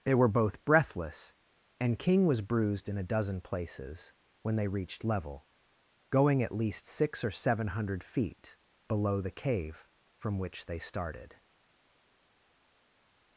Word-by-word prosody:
They 135 - +4
were 125 0 +8
both 110 -2 +1
breathless, 135 - +3 0.4
and 120 -2 +1
King 185 +1 +5
was 140 -8 +4
bruised 105 -2 0
in 100 - -3
a 100 - -3
dozen 100 -2 -1
places 85 -4 -8 0.3
when 110 0 -1
they 105 -2 +1
reached 95 -1 -5
level 75 -11 -3 0.7
going 135 -1 +6
at 115 - -2
least 105 0 -2
six 150 -4 0
or 120 - +1
seven 115 +2 +1
hundred 100 -2 -3
feet - - -5 0.3
below 105 -3 +1
the 95 0 -4
cave 90 - -4 0.3
from 100 -3 -3
which 90 -3 -7
they 85 -1 -6
started. - - -7
105 Hz, 140 wpm, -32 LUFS, 95-120 Hz, 0.7 s, were